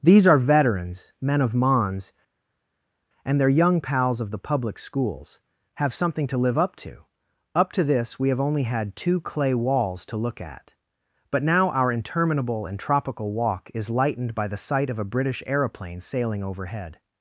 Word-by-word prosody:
These 190 Hz, +5 st, +10 dB
are 160 Hz, -6 st, +9 dB
veterans, 115 Hz, -11 st, +2 dB
men 140 Hz, +2 st, +1 dB
of 120 Hz, -4 st, +1 dB
Mons, 120 Hz, -7 st, +1 dB, 1.1 s
and 140 Hz, +1 st, +1 dB
their 135 Hz, -, +5 dB
young 170 Hz, +4 st, +4 dB
pals 130 Hz, -3 st, 0 dB
of 105 Hz, -3 st, -5 dB
the 110 Hz, -, -6 dB
public 125 Hz, -3 st, -3 dB
schools 120 Hz, -, -5 dB, 0.3 s
have 145 Hz, -3 st, -1 dB
something 160 Hz, -4 st, -1 dB
to 130 Hz, 0 st, -3 dB
live 125 Hz, -1 st, +1 dB
up -, -, +1 dB
to. -, -, -14 dB, 0.5 s
Up 180 Hz, +3 st, +2 dB
to 180 Hz, -, +2 dB
this 125 Hz, -6 st, 0 dB
we 135 Hz, -, +2 dB
have 130 Hz, -1 st, 0 dB
only 145 Hz, +1 st, 0 dB
had 115 Hz, -4 st, -3 dB
two 180 Hz, +1 st, 0 dB
clay 145 Hz, -5 st, -1 dB
walls 120 Hz, -7 st, 0 dB
to -, -, -10 dB
look 115 Hz, +2 st, -4 dB
at. 80 Hz, -8 st, -14 dB, 0.5 s
But 140 Hz, -1 st, 0 dB
now 180 Hz, +4 st, +4 dB
our 130 Hz, -1 st, +2 dB
interminable 120 Hz, -2 st, -1 dB
and 100 Hz, +1 st, -8 dB
tropical 130 Hz, -6 st, -1 dB
walk 110 Hz, -4 st, -2 dB
is 110 Hz, -1 st, -5 dB
lightened 125 Hz, -1 st, 0 dB
by 105 Hz, -1 st, -2 dB
the 100 Hz, -, -6 dB
sight 135 Hz, +7 st, 0 dB
of 125 Hz, -, -4 dB
a 105 Hz, -, -3 dB
British 130 Hz, +5 st, -2 dB
aeroplane 110 Hz, -10 st, -3 dB
sailing 110 Hz, 0 st, -3 dB
overhead. 95 Hz, -1 st, -9 dB
125 Hz, 180 wpm, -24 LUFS, 110-140 Hz, 1.1 s, These